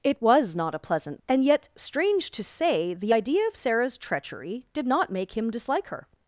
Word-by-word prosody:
It 275 -1 0
was 230 - +5
not 165 -2 -3
a 155 - -5
pleasant; 155 -3 -4
and 260 0 +3
yet, 290 +1 +3
strange 380 +5 +1
to 215 - -5
say, 180 - +2
the 205 +6 0
idea 280 - +3
of 445 - -7
Sarah's 245 0 +1
treachery 210 - -7
did 300 -3 -4
not 260 -4 +2
make 190 0 -6
him 225 0 -2
dislike 265 - -2
her. - - -12
235 Hz, 200 wpm, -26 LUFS, 190-285 Hz, -, was